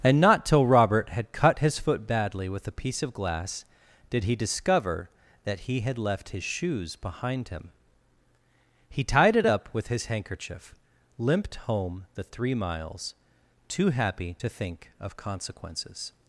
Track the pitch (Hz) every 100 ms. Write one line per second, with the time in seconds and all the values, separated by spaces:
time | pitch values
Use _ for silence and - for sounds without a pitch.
0 | 127 143 190 190 - 151 123 127 110 107
1 | - 120 110 - 151 - 151 - - 127
2 | 107 117 104 95 92 98 - - 131 -
3 | 143 - 92 82 92 - - _ _ _
4 | _ 123 98 117 110 - - 185 98 85
5 | 87 _ _ _ - 101 - 120 110 120
6 | 104 98 - 98 - - 175 123 85 -
7 | 95 - 123 131 120 82 87 _ _ _
8 | _ _ _ _ _ _ _ _ _ -
9 | 131 131 190 226 - 104 - 113 - 120
10 | - 110 - 95 - 87 - - _ _
11 | _ - 117 180 202 - - 107 90 90
12 | 95 - 92 - 123 123 92 82 80 -
13 | - - _ _ _ _ _ - 196 131
14 | 107 - 87 87 117 - 95 82 - _
15 | 98 - 107 98 - - 82 82 - -
16 | - _